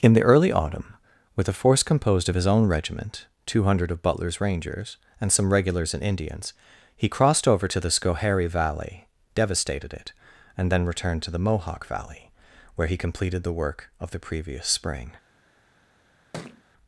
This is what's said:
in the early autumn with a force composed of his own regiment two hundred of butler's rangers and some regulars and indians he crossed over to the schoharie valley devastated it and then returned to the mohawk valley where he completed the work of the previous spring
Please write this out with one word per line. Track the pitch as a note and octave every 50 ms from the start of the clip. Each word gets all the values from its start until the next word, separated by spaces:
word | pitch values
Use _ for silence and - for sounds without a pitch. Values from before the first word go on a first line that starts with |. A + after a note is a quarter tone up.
in | - A#2 A2+
the | A2+ -
early | A#2+ B2 D3+ F3 F#3+
autumn | - - D#2+ D#2 - - - - - _ _ _ _ _ _ _ _
with | - F#2
a | - G2
force | - - B2+ C3 - -
composed | - D#3 C#3+ - A2 G2 F#2 F2
of | - E2+
his | F#2 F2+
own | F#2+ G2+ A2+ A2+
regiment | G2+ E2+ D#2 - - - - - G#2 - - - _ _ _ _
two | - - A2+ G2+
hundred | G2 G2 F#2 F2+ E2
of | F2 E2
butler's | - F#2 - - E2 F2 - -
rangers | G2+ G2+ F#2 E2 D#2 - - - A2 - - _ _ _ _ _
and | A2 F#2+
some | - - G2+ F#2+
regulars | G2 G2 F#2 F#2 F2 F2+ E2 D2+ -
and | C#2
indians | C#2 G#2 G2 F2 D#2 D#2 - F2 G2 - - _ _ _ - - _ _ _
he | _ - G#2
crossed | - - C3 C#3 D#3 - -
over | C3+ A2 F2+ G2+
to | F2+ - F#2
the | E2 E2+
schoharie | - - - F#2+ F2 E2 G#2+ G#2 G2 F#2+ F2
valley | E2+ E2+ E2+ D#2+ D#2 D2+ D2+ D2 - F2+ F2 _ _ _ _ _ _ _
devastated | G#2+ A2 G2+ F2+ - - - C#2+ C#2 - -
it | - - - - - _ - - - - - _ _
and | - F#2 F2
then | F#2 F2+ F2
returned | F2 E2+ - - F2+ E2 E2 -
to | -
the | E2+
mohawk | E2+ F#2 G#2+ A2 G#2 F2 - D#2 - -
valley | - A1 G1+ - - - - - _ _ _ - _ - - - - -
where | - E2
he | D#2+ F#2
completed | F2 - F2 - - G2 F2+ F2+ F2+ E2
the | F2
work | E2+ E2 D2+ C#2+ C2+ - - _ _ _
of | F2 F2
the | - E2
previous | - - E2 D#2+ D#2+ D#2 C2+ A#1+ -
spring | - - - - E2 C#2+ C2+ A#1+ - - - _ _ _ _ _ _ _ _ _ _ _ _ _ _ _ _ _ _ _ _ _ _ - - - - - _ _ _ _ _ _